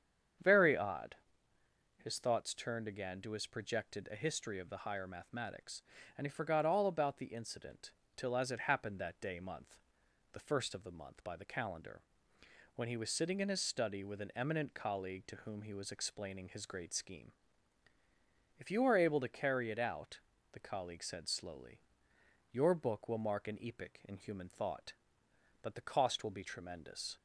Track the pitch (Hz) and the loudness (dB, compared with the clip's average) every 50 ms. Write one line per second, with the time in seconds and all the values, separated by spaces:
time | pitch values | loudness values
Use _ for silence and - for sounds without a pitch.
0 | _ _ _ _ _ _ _ _ - 180 202 202 180 156 131 78 101 101 90 65 | _ _ _ _ _ _ _ _ 8 10 10 12 12 10 8 6 2 0 0 -4
1 | 55 - - - _ _ _ _ _ _ _ _ _ _ _ _ _ _ _ _ | -6 -10 -12 -18 _ _ _ _ _ _ _ _ _ _ _ _ _ _ _ _
2 | - 117 107 - - 127 117 107 - - - - - 127 117 117 110 107 101 104 | -6 -4 -4 0 4 4 4 4 2 -2 -6 -4 -4 -2 -2 -2 -2 -4 -4 -4
3 | 98 92 92 95 95 110 107 104 - - - 117 104 - 120 110 - _ - 104 | -4 -4 -4 -6 -4 -4 -2 -4 -4 -4 -4 -6 -2 0 0 0 0 _ -8 -8
4 | 90 - 104 107 147 160 - - - - 101 92 90 - 98 95 - 104 101 98 | -6 -6 -6 -2 -2 -2 -2 -2 -4 -4 -6 -6 -6 -6 -8 -6 -4 -4 -4 -4
5 | 95 92 90 87 87 - - 120 117 101 - - _ - - - _ - - - | -4 -6 -8 -10 -12 -8 -6 -4 -4 -4 -6 -10 _ -12 -12 -12 _ -16 -20 -20
6 | - - - - 139 143 - - 156 156 160 156 151 156 180 208 202 196 170 160 | -20 -14 -8 -6 -6 -4 -2 -2 2 4 4 6 6 6 6 6 4 4 4 4
7 | 147 143 139 - 135 - - 117 113 - - - - - - - - - _ _ | 2 2 2 -2 -8 -6 -6 -8 -6 -8 -10 -10 -10 -12 -14 -12 -16 -16 _ _
8 | _ _ _ - - 123 123 123 131 123 127 - - - 139 - - 110 101 92 | _ _ _ -4 -2 2 2 2 2 0 -2 -2 4 2 2 4 2 -4 -4 -2
9 | 95 85 - _ - 101 90 85 92 92 85 69 - - - - _ _ _ _ | -4 -4 -4 _ -4 -4 -4 -4 -6 -8 -8 -8 -12 -18 -20 -20 _ _ _ _
10 | _ _ _ _ _ _ - - - - 147 135 120 - - 95 - 92 87 82 | _ _ _ _ _ _ -14 -14 -2 0 2 2 2 0 -6 -6 -8 -10 -10 -10
11 | 76 67 - - _ 90 85 82 101 - - 143 117 101 87 80 - 55 50 50 | -12 -14 -14 -10 _ -8 -8 -8 -10 -6 -4 -2 -2 -2 -4 -6 -10 -12 -14 -14
12 | _ _ _ _ _ _ _ _ - - - - - - _ - 120 117 120 113 | _ _ _ _ _ _ _ _ -20 -20 -20 -20 -20 -12 _ -4 -2 -2 -2 -2
13 | 110 - - - 165 170 190 196 196 196 196 185 - - - - 117 107 98 98 | -2 -2 0 0 0 0 0 0 0 0 0 0 -2 -2 0 0 0 0 0 -4
14 | 98 101 104 98 104 101 - 113 127 147 160 160 147 123 _ - - 107 101 98 | -4 -4 -4 -4 -6 -6 -2 -2 0 2 2 2 0 -2 _ -4 -2 -2 0 0
15 | 95 92 95 95 - - 107 - - 110 107 104 101 107 101 98 98 - 107 - | -2 -2 -4 -6 -8 -10 -12 -10 -8 -8 -8 -6 -6 -6 -8 -6 -6 -8 -6 -6
16 | - - _ - 104 95 95 95 92 90 - 107 101 - - 92 85 - - - | -6 -6 _ -4 -6 -6 -6 -8 -10 -10 -8 -10 -8 -6 -6 -8 -6 -4 -4 -6
17 | - - 92 73 57 - - _ _ _ _ _ _ _ _ _ _ - _ _ | -4 -6 -14 -14 -14 -18 -20 _ _ _ _ _ _ _ _ _ _ -20 _ _
18 | _ _ _ _ _ _ _ _ _ _ _ - - - 180 220 262 269 233 185 | _ _ _ _ _ _ _ _ _ _ _ -16 -6 0 2 4 6 8 8 8
19 | 170 160 147 147 127 117 - - - 139 131 127 120 113 107 113 120 113 85 73 | 8 8 6 4 2 0 -4 0 2 2 4 4 2 0 2 2 0 0 0 -4
20 | 76 - - - _ _ _ _ _ _ - - - - - 98 90 87 85 82 | -6 -10 -14 -18 _ _ _ _ _ _ -16 -16 -8 -6 -4 -4 -4 -4 -6 -8
21 | - - - 85 82 - - - - 87 76 67 62 60 60 - _ _ _ _ | -6 -6 -6 -6 -4 -4 -4 -4 -4 -8 -10 -10 -12 -14 -18 -20 _ _ _ _
22 | _ _ _ _ - - _ _ _ _ - 117 143 175 185 160 - 123 107 - | _ _ _ _ -20 -20 _ _ _ _ 0 4 4 4 4 4 2 0 0 0
23 | - - 113 110 110 107 104 101 _ 107 107 - - 120 - - 92 - _ - | -2 -2 -2 0 2 0 0 0 _ -4 -6 -4 -6 -8 -6 -8 -12 -12 _ -18
24 | - - 101 95 - - 104 95 90 87 - - 110 95 76 - _ - - _ | -12 -10 -10 -8 -6 -6 -6 -6 -6 -10 -4 -2 -2 -2 -2 -4 _ -16 -16 _
25 | _ _ _ _ _ _ _ _ _ _ _ _ - 113 - - - - - 151 | _ _ _ _ _ _ _ _ _ _ _ _ -8 -6 -6 -6 -10 0 4 6
26 | 131 120 - - - 110 95 101 92 - - 95 90 87 87 85 73 - - - | 6 6 4 0 -4 -4 -6 -6 -8 -8 -10 -8 -8 -8 -10 -10 -10 -12 -10 -8
27 | - - - - | -8 -8 -8 -8